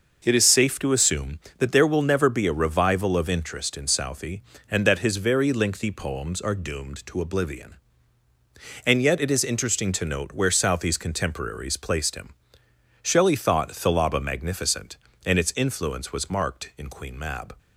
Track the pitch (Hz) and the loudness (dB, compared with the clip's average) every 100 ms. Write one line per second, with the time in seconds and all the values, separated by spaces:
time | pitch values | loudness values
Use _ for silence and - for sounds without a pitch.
0 | _ _ - 120 - - 135 - 139 131 | _ _ 2 4 6 6 4 0 0 2
1 | - 71 67 78 - _ 127 135 156 151 | 2 2 -6 -10 -14 _ 2 4 6 4
2 | 147 143 139 120 95 76 80 80 92 95 | 2 4 4 4 0 2 0 2 2 2
3 | 98 90 82 87 78 69 - 71 71 - | 2 0 0 -2 -4 -8 -8 -6 -2 -2
4 | 67 67 78 98 - - _ 104 104 98 | -2 -8 -10 -10 -14 -20 _ 2 4 4
5 | 117 101 110 131 139 123 104 95 110 - | 2 0 2 2 2 2 0 0 -6 -4
6 | 69 67 76 92 107 104 76 71 69 69 | -6 -6 -6 -4 -4 -4 -4 -8 -10 -12
7 | - 90 82 95 82 65 - - _ _ | -8 -6 -2 -2 -2 -6 -14 -20 _ _
8 | _ _ _ _ _ - - - - 123 | _ _ _ _ _ -20 -18 -4 2 4
9 | 135 170 143 135 - 120 123 - 101 90 | 4 2 0 0 0 -2 -2 0 -2 -2
10 | 82 69 69 98 95 - 101 87 87 80 | -4 -4 -6 0 2 2 2 2 0 -2
11 | 82 78 80 76 60 55 67 - - 85 | -4 -2 -4 -4 -8 -8 -6 -6 -2 0
12 | - - - - _ - _ _ _ _ | 0 -6 -16 -20 _ -20 _ _ _ _
13 | - 170 190 139 - 82 - - - 85 | 2 4 4 4 2 2 0 0 2 2
14 | 78 69 69 67 80 95 - - - - | 2 0 -4 -6 -6 -4 -2 -4 -6 -20
15 | _ _ 101 90 82 - 135 - 80 65 | _ _ 0 2 2 0 -2 -2 -4 -4
16 | - 73 - 98 76 - - - 69 - | -6 -8 -4 -2 -2 -4 -16 -12 -14 -12
17 | 67 64 78 64 - - _ | -14 -10 -8 -8 -12 -18 _